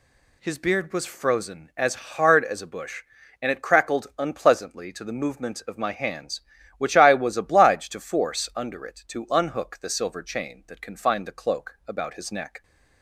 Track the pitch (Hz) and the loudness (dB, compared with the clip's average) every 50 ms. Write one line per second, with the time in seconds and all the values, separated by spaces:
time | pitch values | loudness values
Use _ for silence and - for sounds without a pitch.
0 | _ _ _ _ _ _ _ _ _ 165 156 139 - 175 185 196 175 156 - 175 | _ _ _ _ _ _ _ _ _ -8 -8 -4 -2 -2 -2 -2 -4 -4 -6 -6
1 | 165 - - - - 135 123 113 98 95 92 82 80 _ _ - 127 127 - - | -6 -8 -12 -2 0 0 0 0 -2 -8 -14 -18 -20 _ _ -2 -2 -2 -2 -6
2 | - - - - 156 160 160 156 - - 107 98 101 82 95 90 76 - - - | -14 -14 -4 2 6 6 6 6 4 0 -8 -8 -8 -12 -10 -12 -10 -10 -14 -16
3 | _ _ _ _ - _ _ _ 127 131 135 131 - - 175 160 - - 143 139 | _ _ _ _ -20 _ _ _ -4 -4 -4 -4 2 4 4 4 4 2 -2 -4
4 | - - _ - 143 147 - - - 151 123 - 104 87 _ 87 87 92 92 - | -4 -8 _ -6 -6 -6 -6 4 6 6 6 6 0 -16 _ -14 -14 -14 -14 -12
5 | 110 107 113 127 143 147 135 131 123 117 110 - - - 98 110 110 104 101 - | -10 -8 -6 -4 -4 -6 -6 -6 -8 -8 -8 -10 -12 -12 -8 -6 -6 -6 -4 -4
6 | 139 113 87 76 71 - - - _ _ _ _ - _ _ _ 135 131 - 170 | -6 -6 -6 -8 -12 -12 -14 -14 _ _ _ _ -20 _ _ _ -4 4 6 8
7 | 151 143 139 131 123 123 101 113 95 - 160 196 185 127 95 82 - - - 104 | 10 10 8 6 2 -2 -2 -4 -4 2 6 8 8 8 6 2 -4 -14 -14 -14
8 | - - - 156 104 78 73 - - - _ 117 123 120 104 78 65 - _ - | -10 -4 -2 -2 -2 -2 -4 -8 -10 -8 _ -8 -8 -8 -10 -12 -14 -16 _ -18
9 | _ _ - 120 113 _ 131 160 175 156 - 110 - - - - - 92 - - | _ _ -10 -10 -6 _ 0 0 0 0 -6 -8 -8 -8 -12 -14 -10 -8 -6 -4
10 | 113 90 - 87 82 - - 123 87 67 60 64 _ _ 85 _ - - 95 - | -6 -6 -6 -10 -12 -8 -8 -8 -8 -8 -14 -20 _ _ -18 _ -16 -16 -16 -2
11 | - 127 113 101 92 85 _ - - 117 95 - _ - _ _ _ - 104 95 | -2 -2 -2 -2 -6 -12 _ -6 -4 -4 -4 -4 _ -16 _ _ _ -12 -8 -8
12 | 85 76 - - 90 - 104 98 80 - _ - _ _ _ _ _ _ _ _ | -8 -8 -10 -14 -12 -10 -10 -10 -10 -12 _ -20 _ _ _ _ _ _ _ _